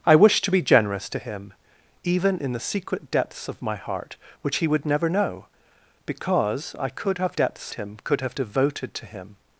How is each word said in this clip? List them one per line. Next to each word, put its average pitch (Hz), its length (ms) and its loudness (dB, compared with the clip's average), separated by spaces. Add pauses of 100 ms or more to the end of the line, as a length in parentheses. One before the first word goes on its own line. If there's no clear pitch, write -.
I 160 100 8
wished 190 300 6
to 175 60 -2
be 180 100 2
generous 107 480 2
to 127 100 -6
him, 101 340 -10 (500)
even 180 360 2
in 131 140 -2
the 120 60 -2
secret - 520 -4
depths - 360 -2
of 127 140 -10
my 110 140 -2
heart, - 400 -6 (260)
which - 160 -2
he 160 100 0
would 147 180 0
never 151 240 2
know, 156 360 -2 (600)
because 139 760 -2
I 131 100 -2
could 190 300 -4
have 180 180 -2
depths - 380 -2
him 104 300 -8
could - 180 0
have 131 160 -6
devoted 131 640 -2
to - 100 -12
him. 98 300 -14 (240)